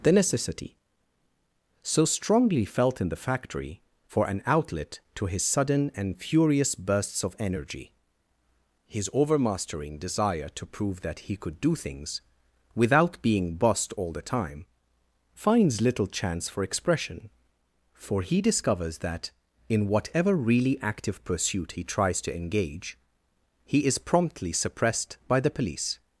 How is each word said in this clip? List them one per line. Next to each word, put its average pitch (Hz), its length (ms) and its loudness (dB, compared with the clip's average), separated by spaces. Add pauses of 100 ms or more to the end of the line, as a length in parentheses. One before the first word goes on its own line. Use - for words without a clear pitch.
The 151 80 6
necessity - 640 2 (1040)
so - 220 2
strongly 196 600 4
felt 127 360 0
in 90 80 0
the 80 60 -4
factory 78 680 -6 (260)
for - 200 2
an 98 200 -4
outlet 127 520 -2 (160)
to 101 120 -4
his 87 180 -2
sudden 143 500 2
and 98 220 -4
furious 151 580 2
bursts 98 480 -2
of 95 140 -4
energy, 78 540 -6 (960)
his 101 260 -4
overmastering 110 840 0
desire 90 500 -2
to - 160 -10
prove 101 360 -4
that 82 180 -8
he 101 180 -6
could 80 240 -10
do 165 140 2
things 71 460 -10 (520)
"without 143 480 4
being 92 360 0
bossed 107 360 2
all 87 180 -4
the 78 120 -10
time," 80 420 -6 (680)
finds 202 460 2
little 117 260 2
chance 90 420 -4
for 101 140 -6
expression, - 680 -4 (640)
for 98 300 -2
he 175 180 0
discovers 90 580 0
that 85 300 -6 (400)
in 107 180 4
whatever 160 460 2
really 123 480 2
active - 420 -4
pursuit 90 500 -2
he 90 100 -8
tries 92 380 0
to - 140 -6
engage, 85 600 -4 (680)
he 139 220 2
is 135 140 2
promptly 165 520 0
suppressed - 680 -2 (100)
by 131 120 4
the 143 120 0
police. - 480 -4 (220)